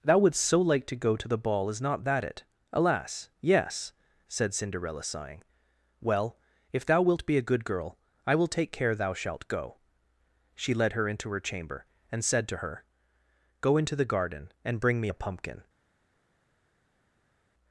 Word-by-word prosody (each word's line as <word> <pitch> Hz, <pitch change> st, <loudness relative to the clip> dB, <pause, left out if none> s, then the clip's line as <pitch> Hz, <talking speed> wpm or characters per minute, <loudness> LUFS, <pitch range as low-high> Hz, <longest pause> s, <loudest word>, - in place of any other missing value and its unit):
"Thou 155 Hz, +5 st, +7 dB
wouldst 190 Hz, -6 st, +6 dB
so 165 Hz, -, +6 dB
like 150 Hz, -7 st, +3 dB
to -, -, -5 dB
go 115 Hz, -3 st, +2 dB
to 105 Hz, 0 st, -7 dB
the 115 Hz, -1 st, +1 dB
ball 105 Hz, -3 st, 0 dB
Is 105 Hz, +1 st, -4 dB
not 140 Hz, +1 st, -2 dB
that 140 Hz, -1 st, +2 dB
it?" -, -, -9 dB, 0.3 s
"Alas! -, -, +1 dB
yes," -, -, +2 dB, 0.4 s
said 100 Hz, -, 0 dB
Cinderella, 90 Hz, -7 st, -4 dB
sighing. -, -, -7 dB, 0.6 s
"Well, 110 Hz, +1 st, 0 dB, 0.3 s
if 130 Hz, -, -2 dB
thou 160 Hz, +2 st, +6 dB
wilt 175 Hz, -1 st, +3 dB
be 150 Hz, -, +2 dB
a 130 Hz, -2 st, +1 dB
good 125 Hz, -3 st, +2 dB
girl, 90 Hz, -1 st, -4 dB, 0.3 s
I 135 Hz, -, +4 dB
will 170 Hz, +2 st, +4 dB
take 165 Hz, -1 st, -1 dB
care 115 Hz, -4 st, +1 dB
thou 95 Hz, -3 st, -1 dB
shalt -, -, -6 dB
go." -, -, -5 dB, 0.8 s
She 125 Hz, -, 0 dB
led 110 Hz, -3 st, +2 dB
her 110 Hz, -2 st, +1 dB
into 105 Hz, +1 st, -4 dB
her 100 Hz, -, -3 dB
chamber, 85 Hz, -5 st, -7 dB, 0.2 s
and 115 Hz, 0 st, -4 dB
said 115 Hz, -1 st, +3 dB
to -, -, -5 dB
her, -, -, -8 dB, 0.7 s
"Go 135 Hz, +2 st, +4 dB
into 155 Hz, -1 st, +1 dB
the 140 Hz, -2 st, +2 dB
garden 90 Hz, -6 st, -3 dB
and 120 Hz, -2 st, -2 dB
bring 120 Hz, 0 st, +3 dB
me 105 Hz, -, -1 dB
a 95 Hz, -, -3 dB
pumpkin." 95 Hz, -3 st, -8 dB
115 Hz, 175 wpm, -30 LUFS, 100-140 Hz, 0.8 s, Thou